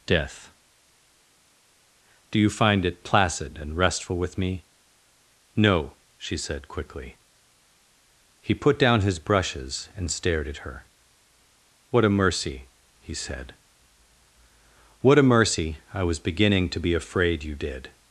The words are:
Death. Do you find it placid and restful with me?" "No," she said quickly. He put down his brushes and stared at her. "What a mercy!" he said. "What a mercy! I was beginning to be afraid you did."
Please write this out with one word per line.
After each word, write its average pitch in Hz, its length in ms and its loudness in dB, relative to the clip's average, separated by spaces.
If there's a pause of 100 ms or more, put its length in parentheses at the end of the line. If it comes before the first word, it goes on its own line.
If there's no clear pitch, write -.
Death. 76 460 -2 (1800)
Do 110 80 0
you 104 100 4
find 101 360 2
it 87 180 -4
placid 82 580 0
and 78 160 -8
restful 92 400 0
with 87 220 -6
me?" 92 240 -4 (960)
"No," 92 380 2 (220)
she - 200 -8
said 71 320 -8
quickly. - 480 -12 (1200)
He 104 140 -2
put - 240 0
down 120 220 4
his 92 180 0
brushes 78 760 -2
and 90 120 -6
stared 80 380 -4
at 76 120 -12
her. - 280 -16 (1040)
"What 117 160 4
a 104 60 4
mercy!" 85 560 0 (340)
he - 140 -12
said. 65 400 -12 (1500)
"What 139 160 6
a 147 60 6
mercy! 101 560 2 (120)
I 98 120 -4
was 85 160 0
beginning 95 500 2
to - 100 -6
be 87 140 -2
afraid 85 500 -2
you 76 120 -10
did." 69 340 -10 (220)